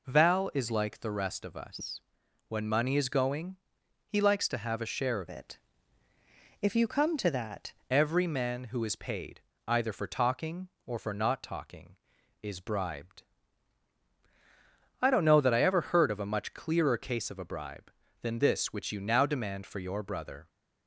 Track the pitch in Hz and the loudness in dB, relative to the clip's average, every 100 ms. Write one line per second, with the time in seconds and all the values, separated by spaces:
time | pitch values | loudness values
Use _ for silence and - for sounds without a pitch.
0 | - 139 165 185 190 143 117 110 107 - | 4 6 6 4 2 -2 0 0 0 -2
1 | 113 104 95 - 92 87 - - - - | -4 -2 -2 -4 -10 -10 -12 -12 -12 -12
2 | _ _ _ _ _ 110 107 110 123 139 | _ _ _ _ _ -4 0 0 2 0
3 | 131 139 131 147 180 190 _ _ _ _ | 2 0 0 -2 -6 -12 _ _ _ _
4 | _ 208 202 202 - 123 113 113 113 - | _ 2 4 2 -2 -4 -2 -4 -4 -2
5 | 131 110 90 73 - - _ _ _ _ | -2 -2 -4 -12 -14 -20 _ _ _ _
6 | _ _ _ - - _ 202 226 226 - | _ _ _ -20 -20 _ 0 2 2 2
7 | 311 311 175 135 110 98 - _ _ 135 | 2 2 0 0 -6 -10 -14 _ _ 2
8 | 151 170 180 143 123 123 123 123 110 - | 4 2 0 0 -2 -4 -4 -4 -2 -4
9 | - 101 80 - _ _ - 117 113 - | -6 -6 -6 -14 _ _ 0 0 0 -4
10 | 101 - 123 131 160 170 185 _ - 120 | -6 0 0 0 -6 -8 -10 _ -8 -6
11 | - 101 110 131 - 80 78 80 - - | -4 0 0 0 -4 -8 -8 -16 -18 -20
12 | _ _ _ _ 107 90 - 104 90 73 | _ _ _ _ -8 -8 -4 -2 -2 -6
13 | 78 - _ _ _ _ _ _ _ _ | -10 -20 _ _ _ _ _ _ _ _
14 | _ _ _ _ _ _ _ _ _ _ | _ _ _ _ _ _ _ _ _ _
15 | 262 247 156 151 127 117 156 190 - 175 | 2 4 6 6 6 4 4 2 2 4
16 | 139 101 101 107 - - - 170 151 117 | 4 2 -2 -2 -4 -10 -2 2 2 0
17 | - 117 - 92 87 82 71 69 - _ | -2 -6 -4 -8 -8 -8 -8 -12 -18 _
18 | _ _ 117 117 135 101 - 104 - 101 | _ _ -6 2 2 2 -2 -6 -6 -6
19 | 101 117 139 139 104 98 92 101 92 101 | 2 2 2 0 -2 -6 -8 -6 -4 -4
20 | 98 90 76 71 78 _ _ _ | -4 -6 -6 -12 -16 _ _ _